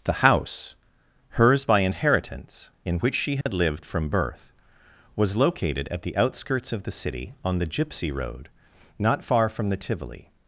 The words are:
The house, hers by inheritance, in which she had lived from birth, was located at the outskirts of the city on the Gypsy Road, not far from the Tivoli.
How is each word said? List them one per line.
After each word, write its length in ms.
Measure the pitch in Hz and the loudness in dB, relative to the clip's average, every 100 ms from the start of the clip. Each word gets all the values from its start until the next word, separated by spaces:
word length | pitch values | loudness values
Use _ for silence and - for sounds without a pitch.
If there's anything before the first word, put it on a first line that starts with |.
The 200 | - - | -2 4
house, 540 | 131 92 67 - - - _ _ _ _ _ | 4 4 0 -8 -10 -14 _ _ _ _ _
hers 340 | - 117 135 - | 4 6 6 4
by 160 | 104 | 4
inheritance, 880 | 95 87 151 123 - 67 71 - - _ - | 4 2 2 2 0 -12 -12 -14 -14 _ -2
in 140 | 87 | 0
which 160 | 131 - | 0 0
she 200 | - 139 | -2 -2
had 180 | - | -2
lived 300 | 95 85 73 | 2 2 0
from 240 | - 85 78 | -4 -2 0
birth, 460 | 101 64 - - _ _ _ - - _ - | 0 0 -6 -20 _ _ _ -20 -20 _ 0
was 180 | 104 101 | 0 4
located 540 | 147 170 82 69 67 | 2 2 -2 -2 -4
at 140 | 85 | -6
the 120 | 90 - | -4 0
outskirts 560 | 123 - - 131 - | 0 0 -4 -4 -2
of 120 | 107 | -6
the 80 | 120 | -6
city 420 | - - 127 - - | -6 -6 -6 -10 -6
on 140 | 92 90 | -2 0
the 100 | 82 | -2
Gypsy 420 | - 151 - 78 | -2 -4 -4 -4
Road, 380 | 69 60 60 69 _ _ _ - - | -4 -6 -8 -16 _ _ _ -20 -2
not 280 | 107 143 | 0 0
far 240 | - 120 110 | 0 2 2
from 220 | - 101 | 0 -2
the 60 | 95 | -2
Tivoli. 540 | - 101 60 - - _ | -4 -6 -6 -12 -18 _